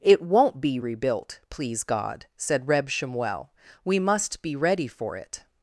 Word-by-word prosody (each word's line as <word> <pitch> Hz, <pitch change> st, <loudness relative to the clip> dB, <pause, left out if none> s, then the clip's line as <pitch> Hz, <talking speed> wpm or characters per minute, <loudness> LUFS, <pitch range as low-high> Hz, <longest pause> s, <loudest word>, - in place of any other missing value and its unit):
"It 400 Hz, -2 st, +8 dB
won't 225 Hz, -, +5 dB
be 135 Hz, -3 st, 0 dB
rebuilt, 120 Hz, +1 st, -3 dB
please 115 Hz, -7 st, -4 dB
God," -, -, -4 dB
said 135 Hz, +1 st, -1 dB
Reb 145 Hz, -2 st, +3 dB
Shemuel. 125 Hz, -4 st, -3 dB, 0.3 s
"We 190 Hz, +1 st, +2 dB
must 205 Hz, +2 st, +1 dB
be 160 Hz, -3 st, -5 dB
ready 165 Hz, +1 st, +1 dB
for 115 Hz, -, -8 dB
it." -, -, -12 dB
145 Hz, 160 wpm, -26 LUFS, 130-195 Hz, 0.3 s, It